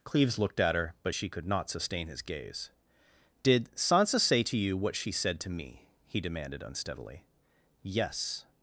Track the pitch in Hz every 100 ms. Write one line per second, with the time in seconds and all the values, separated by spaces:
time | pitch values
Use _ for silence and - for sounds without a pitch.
0 | - 151 135 110 101 - 87 85 82 -
1 | 90 - 101 - 85 98 - - - 90
2 | 82 64 - 76 53 - - _ _ _
3 | _ _ _ _ 135 123 - - - 175
4 | 208 254 - 123 113 117 98 95 104 -
5 | 110 - 98 82 98 87 67 60 _ _
6 | _ 110 87 82 69 71 52 - - 64
7 | 53 73 _ _ _ _ _ _ 101 101
8 | 98 - - - - _